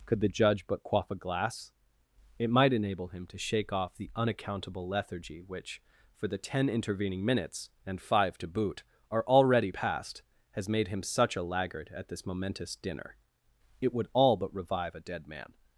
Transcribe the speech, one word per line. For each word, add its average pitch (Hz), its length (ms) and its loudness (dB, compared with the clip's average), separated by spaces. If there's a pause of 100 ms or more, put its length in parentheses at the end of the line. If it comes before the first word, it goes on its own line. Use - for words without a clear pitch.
Could 107 160 2
the 104 60 4
Judge 104 400 4
but 98 160 -2
quaff - 280 0
a 101 40 -4
glass, 90 560 -4 (680)
it 117 100 2
might 127 240 6
enable 98 360 -2
him 90 180 -10
to - 100 -16
shake 107 340 -2
off 95 240 -2
the - 200 -8
unaccountable 101 720 -4
lethargy 90 540 -4
which 90 380 -10 (360)
(for - 120 -4
the 98 120 -2
ten 135 300 0
intervening 98 540 -2
minutes, 107 460 -2 (160)
and 95 160 -6
five 98 380 2
to - 80 -6
boot, 92 360 -2 (280)
are 113 160 0
already 127 440 8
past) - 540 -4 (280)
has 101 180 -6
made 107 180 2
him 95 160 -4
such - 320 0
a 90 80 -4
laggard 87 500 -6
at 85 140 -10
this - 180 -12
momentous 92 520 -6
dinner. - 400 -10 (640)
It 123 120 0
would 117 200 -2
all 127 240 6
but 90 180 -6
revive 90 400 -6
a 80 60 -12
dead 82 260 -10
man! 76 260 -14 (240)